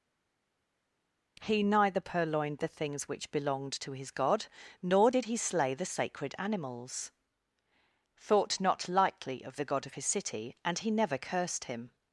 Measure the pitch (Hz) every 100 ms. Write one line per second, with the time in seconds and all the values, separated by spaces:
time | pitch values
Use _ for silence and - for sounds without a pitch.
0 | _ _ _ _ _ _ _ _ _ _
1 | _ _ _ - - 214 202 208 202 185
2 | - 180 160 151 147 147 160 - 151 143
3 | - 139 - 151 143 135 139 - - 135
4 | 135 - 135 220 - - - - 180 190
5 | 233 254 214 233 - 175 131 135 185 -
6 | 120 - 139 - 196 208 135 120 123 -
7 | - _ _ _ _ _ _ _ _ _
8 | _ _ - 208 - - 190 - - 185
9 | 190 - - 127 - - 139 139 131 -
10 | - 208 - 107 117 - 170 175 202 214
11 | 196 135 - 180 175 - - 117 123 _
12 | _